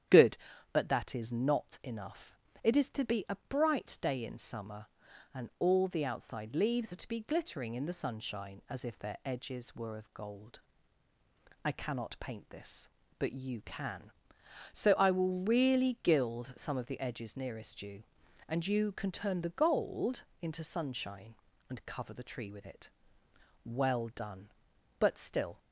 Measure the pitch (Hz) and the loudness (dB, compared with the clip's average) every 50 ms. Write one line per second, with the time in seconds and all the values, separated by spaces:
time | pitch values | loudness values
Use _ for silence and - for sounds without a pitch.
0 | _ _ - 170 131 110 - - - - - - - _ _ 151 117 160 139 123 | _ _ 12 12 12 12 6 -2 -16 -20 -20 -20 -20 _ _ -2 0 2 0 0
1 | - - - 123 113 117 120 117 127 139 147 131 - _ - - - 135 117 107 | 0 -2 -4 -4 -4 -2 -2 0 2 2 2 0 0 _ -8 -6 -6 -8 -8 -8
2 | 98 - - - - - - _ _ _ _ - - 220 233 285 262 - - - | -8 -10 -12 -16 -20 -20 -20 _ _ _ _ 0 0 2 4 4 2 2 -2 -4
3 | 262 - 240 220 - - 202 _ _ _ - 285 311 311 302 247 - - - - | -2 0 -2 -2 -2 -4 -6 _ _ _ 0 2 2 2 2 0 -2 -4 -4 -2
4 | - 156 135 127 117 113 117 107 - - - 110 98 104 104 104 107 _ _ _ | -2 -2 -2 -2 -4 -6 -6 -2 -2 -2 -2 -2 -8 -8 -12 -12 -12 _ _ _
5 | _ - - - - _ - 131 120 107 _ _ 170 180 185 185 185 185 180 160 | _ -20 -20 -20 -20 _ -10 -10 -10 -10 _ _ 2 4 4 4 2 0 0 0
6 | 147 131 117 - - - - 110 107 110 123 156 196 233 240 240 220 214 180 - | 0 0 -2 -4 -6 -6 -6 -6 -6 -4 0 0 2 2 2 0 -2 -4 -8 -8
7 | - - 226 233 220 - 302 349 330 - - 147 123 113 117 123 139 160 175 - | -6 -6 -6 -8 -4 -2 -2 -2 -2 -2 -6 -6 -4 -4 -4 -4 -2 -2 -2 -2
8 | - 131 113 110 - - - 101 98 98 98 101 _ _ 131 127 - 120 - _ | -2 -4 -4 -6 -8 -6 -6 -6 -8 -10 -12 -16 _ _ -8 -6 -6 -8 -8 _
9 | - 104 98 - _ 135 127 123 - - 131 123 120 - - - 117 113 110 107 | -8 -8 -8 -6 _ -6 -6 -6 -6 -8 -8 -8 -8 -8 -8 -8 -8 -6 -6 -10
10 | 107 _ _ - 107 104 104 101 107 117 - - _ _ _ _ _ _ _ _ | -12 _ _ -12 -10 -10 -10 -12 -16 -18 -20 -20 _ _ _ _ _ _ _ _
11 | _ _ _ _ _ _ _ _ _ - - _ _ 151 - - - - 139 127 | _ _ _ _ _ _ _ _ _ -20 -20 _ _ -6 -6 -4 -6 -4 -4 -4
12 | 117 - - - - - 120 104 - _ - - - - - - - - _ _ | -4 -6 -8 -10 -8 -8 -8 -10 -12 _ -16 -12 -6 -4 -4 -4 -4 -8 _ _
13 | _ _ _ _ 143 127 - 135 127 131 123 110 - - - - 147 120 98 90 | _ _ _ _ -4 -2 -2 -4 -6 -6 -6 -6 -8 -10 -10 -6 -6 -6 -6 -8
14 | 80 - _ _ _ _ - _ _ - - - - - - - - 208 202 - | -12 -18 _ _ _ _ -20 _ _ -20 -20 -18 -18 -4 2 6 6 6 8 8
15 | 196 190 185 185 185 185 185 185 185 208 233 247 254 262 262 254 262 262 240 _ | 6 4 6 4 2 2 0 0 2 4 4 6 6 6 4 4 2 2 0 _
16 | - 175 160 143 127 117 117 120 120 120 127 - - - 143 131 120 - 135 - | 4 6 6 6 4 2 -2 -6 -8 -8 -4 -4 -2 0 0 -2 -2 -4 -6 -4
17 | 135 127 117 - 117 113 - 131 131 127 113 113 107 - - - 101 101 101 101 | -4 -6 -4 -6 -8 -8 -6 -6 -6 -6 -6 -6 -6 -6 -6 -6 -8 -10 -10 -12
18 | - _ _ _ _ - - - - - 160 170 165 185 208 208 214 208 196 - | -16 _ _ _ _ -20 -20 -20 -8 -2 -2 -2 0 2 2 2 2 0 -2 -4
19 | - 196 - - - 208 185 180 165 170 - - 302 339 302 170 113 - - 104 | -4 -4 -4 -2 -2 -2 -2 0 -2 -4 2 4 4 4 4 2 0 -2 -4 -2
20 | 165 240 254 - - _ _ _ - 160 156 - 160 - - 175 156 135 123 - | -2 -2 -2 -4 -12 _ _ _ -6 -6 -4 -4 -4 -2 -2 -2 -4 -4 -4 -6
21 | - 98 101 98 98 113 113 _ _ _ _ _ _ _ 131 117 _ - - - | -8 -8 -10 -12 -14 -18 -18 _ _ _ _ _ _ _ -12 -10 _ -10 -8 -8
22 | 123 - 110 - 127 - - - 113 101 101 101 - 95 - - - - _ _ | -8 -8 -8 -10 -10 -10 -8 -8 -8 -8 -8 -12 -14 -14 -14 -14 -16 -16 _ _
23 | _ - _ _ _ _ _ _ - _ _ _ _ 117 117 127 135 131 127 120 | _ -20 _ _ _ _ _ _ -20 _ _ _ _ -6 -2 0 2 2 2 0
24 | 117 117 - - 110 104 95 95 101 - _ _ _ _ _ _ _ _ _ _ | -2 -4 -6 -6 -8 -6 -8 -12 -14 -18 _ _ _ _ _ _ _ _ _ _
25 | 214 202 - - - - - 151 104 87 90 - _ _ | 2 2 2 2 0 2 2 0 -2 -2 -6 -14 _ _